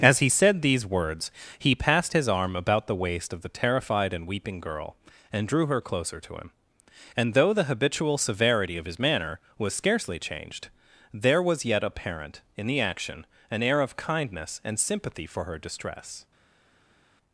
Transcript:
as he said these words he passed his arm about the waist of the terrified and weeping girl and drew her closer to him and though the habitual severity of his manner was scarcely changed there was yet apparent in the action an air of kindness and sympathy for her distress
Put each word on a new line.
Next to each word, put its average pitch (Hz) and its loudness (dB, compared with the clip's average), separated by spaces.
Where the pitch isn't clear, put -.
as 127 8
he 135 4
said 190 6
these 131 2
words 82 -2
he 131 4
passed 160 2
his 143 2
arm 92 0
about 107 2
the 104 0
waist 87 -4
of 85 -10
the 92 -8
terrified 107 0
and 82 -6
weeping 95 -8
girl 78 -8
and 107 -2
drew 156 0
her 139 -2
closer 85 -6
to - -14
him 78 -14
and 117 2
though 156 8
the 208 2
habitual 143 0
severity 104 2
of 82 -8
his 85 -10
manner 104 -2
was 101 -2
scarcely 185 -2
changed - -10
there 127 4
was 170 0
yet 104 2
apparent 80 -8
in 104 -8
the 139 -2
action - -4
an 113 -2
air 139 2
of - -4
kindness 113 -6
and 110 -4
sympathy - -4
for 90 -8
her 80 -8
distress - -12